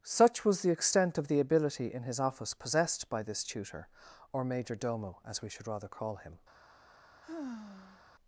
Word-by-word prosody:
Such 235 +1 +6
was 205 -3 +3
the 180 - +5
extent 175 +1 +4
of 150 - -2
the 145 -1 +3
ability 145 -4 +2
in 125 -1 -8
his 130 +1 -3
office 130 -5 -1
possessed 165 +1 +1
by 110 -2 -2
this 105 -2 -3
tutor, - - -9 0.4
or 130 -1 -2
major 125 -2 -3
domo, 110 -5 -5
as 110 +1 -5
we 110 - -9
should 105 - -12
rather 105 -2 -7
call 110 -1 -7
him. 85 -2 -18
125 Hz, 165 wpm, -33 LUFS, 110-160 Hz, 0.4 s, Such